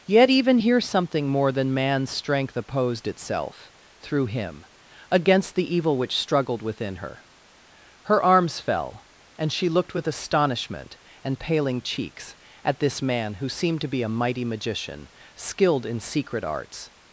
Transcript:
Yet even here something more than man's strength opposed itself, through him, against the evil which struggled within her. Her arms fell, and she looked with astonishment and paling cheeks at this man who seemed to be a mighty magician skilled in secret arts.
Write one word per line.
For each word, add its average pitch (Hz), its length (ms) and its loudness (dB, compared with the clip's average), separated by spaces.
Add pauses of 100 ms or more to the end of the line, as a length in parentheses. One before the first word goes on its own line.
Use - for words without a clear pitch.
Yet 240 260 8
even 262 260 6
here 233 260 4
something 165 460 0
more 139 240 4
than 131 220 0
man's 135 360 2
strength 139 460 -2
opposed 123 520 -2
itself, - 680 -6 (260)
through 139 280 -2
him, 95 380 -6 (460)
against 185 440 4
the 175 200 -2
evil 156 220 2
which 127 200 -2
struggled 131 440 0
within 107 360 -6
her. 80 280 -12 (800)
Her 208 200 2
arms 180 380 4
fell, 80 440 -4 (320)
and 156 140 -2
she - 180 -2
looked 170 240 0
with 165 140 -4
astonishment 135 920 -2 (260)
and 135 160 -4
paling 139 420 0
cheeks - 540 -8 (280)
at 139 160 -2
this 143 220 0
man 120 340 -2
who 131 140 -6
seemed 165 320 -2
to 151 60 -6
be 127 160 -2
a 110 60 -2
mighty 120 360 -2
magician 107 640 -6 (260)
skilled 160 500 0
in 117 140 -4
secret 101 460 -4
arts. - 460 -8 (220)